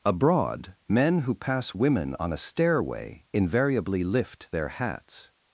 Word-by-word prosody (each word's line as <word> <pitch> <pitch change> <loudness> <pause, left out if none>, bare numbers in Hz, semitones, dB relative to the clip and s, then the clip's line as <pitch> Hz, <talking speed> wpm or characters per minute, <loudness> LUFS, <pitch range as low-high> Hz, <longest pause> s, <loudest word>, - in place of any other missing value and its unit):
Abroad, 95 -1 +2 0.2
men 140 - +3
who 125 - +1
pass 130 -5 -3
women 110 - +1
on 85 0 -3
a - - -5
stairway 165 - -1
invariably 105 -2 +1
lift 90 +2 -2
their - - -3
hats. - - -7
120 Hz, 130 wpm, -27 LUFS, 95-135 Hz, 0.2 s, men